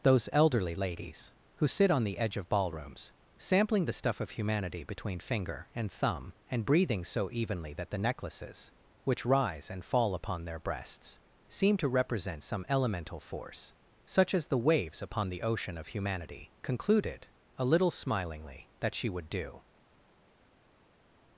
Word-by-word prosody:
Those 130 -5 +7
elderly 125 - +5
ladies, 95 -1 -5 0.2
who 150 - +4
sit 195 +6 +6
on 135 -9 +4
the 100 -2 -3
edge 115 -4 0
of 95 -4 -5
ballrooms 80 -8 -1 0.2
sampling 205 0 +4
the - - -1
stuff - - 0
of - - -4
humanity 105 -6 -2
between 90 +5 -6
finger 105 -6 -4
and 110 -4 -3
thumb - - -2 0.2
and 120 -4 -1
breathing 140 - +4
so 100 +2 0
evenly 110 -10 -3
that - - -7
the - - -3
necklaces, - - -3 0.3
which 130 -3 +1
rise 120 - +2
and 90 -2 -8
fall 115 -6 +3
upon 90 -2 -4
their 80 -1 -7
breasts, - - -4 0.3
seem 200 +1 +4
to 165 -7 +1
represent 115 - 0
some 95 +4 -2
elemental 120 - 0
force, - - -7 0.3
such 190 0 +4
as 170 -5 +2
the 130 - +2
waves 155 +5 +3
upon 105 -4 -2
the 90 -1 -6
ocean 110 -7 -1
of 80 - -10
humanity, 95 -5 -5
concluded, 205 - +1 0.3
a 130 - -1
little 170 +6 +5
smilingly, 80 -8 -2
that - - 0
she - - +1
would 90 -3 -6
do. - - -5
105 Hz, 155 wpm, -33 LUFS, 90-135 Hz, 0.3 s, Those